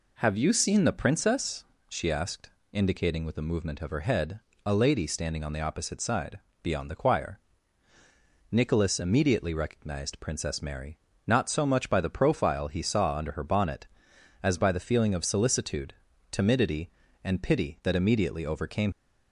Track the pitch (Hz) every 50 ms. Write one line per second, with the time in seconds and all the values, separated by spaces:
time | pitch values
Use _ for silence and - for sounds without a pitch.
0 | _ _ _ - - 113 95 107 127 185 233 - - - 202 214 175 113 - -
1 | - 123 156 - - 214 220 - - - - - - _ _ _ _ _ - -
2 | - 82 76 73 85 - - - - - _ _ _ _ - 101 101 92 92 -
3 | 98 87 80 80 80 78 - - 78 80 85 82 78 78 73 - 82 71 78 73
4 | 76 110 127 90 78 78 98 104 _ _ _ _ _ 104 104 101 117 139 151 113
5 | 80 73 - - 85 80 80 78 78 76 76 78 78 78 - 78 - - 85 -
6 | - - 120 98 71 - - - _ _ _ _ - 85 78 71 69 71 80 -
7 | - 131 113 78 - - 92 - _ _ _ _ _ _ _ _ _ _ _ -
8 | - _ _ _ _ _ _ _ _ _ - 113 120 - 131 110 101 95 - -
9 | - 87 101 139 156 143 117 - - 85 80 80 76 - - _ - 78 71 69
10 | 69 - - - - - 78 76 - 73 69 - - 73 69 65 65 73 78 _
11 | _ _ _ _ _ - 110 127 - - - - 147 139 135 127 - - - 95
12 | 82 80 - - 131 147 156 - 113 87 69 71 73 73 80 82 78 - - 107
13 | 98 80 71 76 80 73 - 76 73 76 95 101 101 78 67 - - - - _
14 | _ _ - - - - _ _ - 98 90 80 110 98 87 87 - - 120 117
15 | 113 107 98 85 - - - 98 110 127 - - - - - 73 69 - - _
16 | _ _ _ _ _ _ - - 98 104 127 131 113 80 78 76 82 - _ _
17 | _ _ _ _ - 95 95 90 - - 160 120 80 69 76 _ - 95 87 90
18 | 90 104 120 107 92 78 - 82 80 73 78 - 82 - - - 107 101 90 _
19 | _ _ _ _ _ _